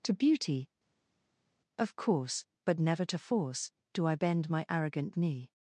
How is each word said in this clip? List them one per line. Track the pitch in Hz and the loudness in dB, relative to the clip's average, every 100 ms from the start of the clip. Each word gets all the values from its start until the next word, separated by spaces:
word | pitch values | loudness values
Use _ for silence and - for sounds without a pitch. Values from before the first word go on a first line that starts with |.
To | - | -2
beauty, | 190 285 311 - 135 135 _ _ _ _ _ _ _ _ _ _ - | 2 2 2 0 -4 -4 _ _ _ _ _ _ _ _ _ _ -4
of | 226 - | -4 0
course, | - 160 127 - - _ | 2 2 0 -8 -10 _
but | - 165 | -2 2
never | 160 165 180 | 2 2 -2
to | 175 | -4
force, | - 233 139 127 - _ _ | -2 -2 -2 -6 -10 _ _
Do | - 165 | 0 0
I | |
bend | 156 175 170 156 | 2 2 2 0
my | 160 156 | -2 0
arrogant | 165 156 147 147 170 | -2 0 -2 -4 -2
knee! | 170 131 123 _ | -2 -2 -10 _